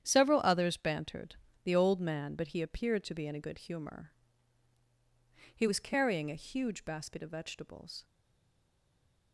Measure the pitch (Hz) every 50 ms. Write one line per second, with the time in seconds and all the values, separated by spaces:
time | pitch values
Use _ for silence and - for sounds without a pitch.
0 | _ - - 269 277 269 302 262 - 185 180 175 175 175 165 - - 160 151 160
1 | 156 - - - - - - - - - _ _ _ 180 175 180 180 190 196 180
2 | 180 160 156 147 143 143 147 156 165 151 - 170 160 156 - - 240 233 226 202
3 | - - 165 165 151 147 147 147 147 160 147 - - - 170 165 147 - - -
4 | 156 - _ _ _ _ _ _ _ _ _ _ _ _ _ _ _ _ _ _
5 | _ _ _ _ _ _ _ - - - _ - 226 214 202 - - - - 277
6 | 269 247 196 160 151 147 147 156 - - - 262 262 240 190 - - - 156 156
7 | 151 - - 165 160 156 160 160 165 - - - 160 - - - - 165 - -
8 | - _ _ _ _ _ _ _ _ _ _ _ _ _ _ _ _ _ _ _
9 | _ _ _ _ _ _